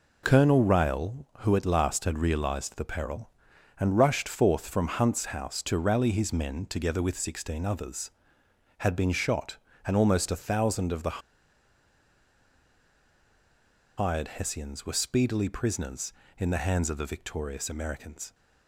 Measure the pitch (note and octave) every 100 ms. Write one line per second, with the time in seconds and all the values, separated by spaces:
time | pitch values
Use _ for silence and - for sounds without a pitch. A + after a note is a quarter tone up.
0 | _ _ - C3 C#3+ C#3 G#2 F#2 D2+ C2+
1 | F2 C3 - - G#2 G2 F#2 E2+ D2+ -
2 | - D#2 E2 D#2 C#2 C#2 - - - -
3 | C2+ D#2 - _ _ - _ - G2 G2
4 | C#3 - - - A2 D#2 - G2+ E2 -
5 | A#2+ A2+ - D#2 C2+ - - F2 F#2 A2+
6 | B2 G2 - E2+ C#2+ D2+ F#2+ F2 E2 F2+
7 | F2+ - - D#2 - D#2 F#2+ F#2+ C2 B1+
8 | - _ _ _ _ _ _ _ G#2 F2+
9 | F#2 F2+ - G#2+ - - _ _ - G2+
10 | G#2+ F#2 - F2+ - G#2 A2 G2+ F2+ E2+
11 | D#2 - - _ _ _ _ _ _ _
12 | _ _ _ _ _ _ _ _ _ _
13 | _ _ _ _ _ _ _ _ _ -
14 | G2 D#2+ D2+ - F2 - C#2+ C#2+ - -
15 | - B2+ B2 G#2+ F#2+ - A#2 G2 C#2 C2
16 | - _ _ _ F2+ F2 F2 F2+ E2+ D2
17 | D2 E2 - E2+ D2 C#2 - D#2 D#2+ D2+
18 | D#2 - - _ _ _